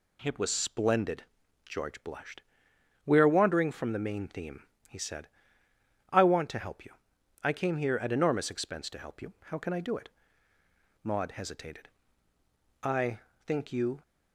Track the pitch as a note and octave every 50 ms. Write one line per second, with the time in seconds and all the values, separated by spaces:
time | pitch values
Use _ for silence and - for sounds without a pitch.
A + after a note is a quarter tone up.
0 | _ _ _ - - C#3+ C3+ - G2+ - - - - - _ - G#2+ A2+ A2+ A2+
1 | G#2 F2 D#2+ - - _ _ _ _ _ _ _ _ - - - C#2+ D2 - -
2 | _ E2 D2 - - - - - _ _ _ _ _ _ _ _ _ _ _ _
3 | _ C#3 D3 D3+ D#3 D3+ D3+ F3+ G#3 G3+ E3+ E3+ E3 D#3 - - C#3+ A#2 A2 G#2
4 | G#2+ G#2+ G#2 G2+ G2 F2+ - G2 E2 D#2 C2+ C2+ - _ _ _ _ _ - F#2+
5 | - - - D2+ D2+ - _ _ _ _ _ _ _ _ _ _ _ _ _ _
6 | _ _ - F#3 F#3+ F3+ F3+ F3 D#3 - - A2+ - F#2 - - - - - _
7 | _ _ _ _ _ _ _ _ - C#3 D3 - F#3 F3+ E3 D3+ D3+ C3+ C3 A2+
8 | A#2 A#2 A#2+ C3+ E3 E3+ B2+ G2+ F2+ - - - - _ - D#2+ - - - D2+
9 | - D2+ - - - - - _ - - D#3+ D3+ - F3 F3+ F3 F3 B3 A3 -
10 | - - _ _ _ _ _ _ _ _ _ _ _ _ _ _ _ _ _ _
11 | _ A2 G#2 G#2 F#2 F2 - - G2 - - - - D#2+ D#2 - - - _ _
12 | _ _ _ _ _ _ _ _ _ _ _ _ _ _ _ _ - C3+ C3+ C3
13 | B2+ A#2+ A2+ - - _ _ _ _ - D#3 D3 C3+ - B2+ B2 A#2+ A#2+ C3 C#3+
14 | _ _ _ _ _ _